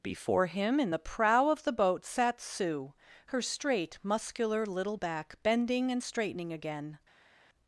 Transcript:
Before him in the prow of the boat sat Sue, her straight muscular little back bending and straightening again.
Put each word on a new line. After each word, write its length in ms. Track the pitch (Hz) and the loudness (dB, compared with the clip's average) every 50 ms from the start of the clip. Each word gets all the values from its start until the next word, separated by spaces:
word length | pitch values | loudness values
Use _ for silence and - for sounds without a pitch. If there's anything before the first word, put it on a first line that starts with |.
| - | -4
Before 440 | 202 180 - - - 202 185 185 | -6 -6 -4 0 2 4 4 4
him 320 | 170 165 202 196 220 262 302 | 2 0 -2 0 2 2 2
in 140 | 277 185 | 2 2
the 140 | 160 160 _ | 0 -2 _
prow 440 | - - - 226 214 226 247 277 302 | -8 -2 2 4 6 6 6 6 4
of 140 | 311 302 - | 2 2 0
the 100 | 302 247 | -2 2
boat 320 | 220 202 185 180 160 - | 4 4 4 4 0 -4
sat 340 | - - - 240 240 240 - | -6 -2 0 0 0 0 -4
Sue, 540 | - - - - 202 170 156 143 135 139 - _ _ - - - _ | -10 -12 -4 -2 -2 0 0 -2 -6 -8 -14 _ _ -20 -20 -20 _
her 160 | - - 254 | -4 -4 -4
straight 580 | 233 - - - - 294 254 202 165 160 - - | -2 -4 -6 -4 0 0 0 0 0 -4 -8 -10
muscular 640 | - 196 208 226 - - - - 233 214 214 214 220 | -4 -2 -2 -2 -2 -8 -2 -2 0 0 0 0 -2
little 300 | 208 180 180 190 208 214 | -2 -2 -2 -2 -2 -2
back 440 | 196 - 170 160 156 156 _ - _ | -2 -4 -4 -4 -4 -6 _ -16 _
bending 500 | _ 214 226 233 240 226 247 247 254 254 | _ 2 4 4 2 2 2 0 0 0
and 120 | 247 247 | 0 -2
straightening 500 | - - - 240 214 180 117 175 170 170 | -4 -4 -2 -2 -2 -2 -2 -6 -6 -6
again. 480 | 165 156 151 156 151 147 147 151 151 147 _ _ _ _ _ _ _ _ - _ _ _ _ | -6 -6 -6 -6 -6 -6 -8 -10 -12 -14 _ _ _ _ _ _ _ _ -20 _ _ _ _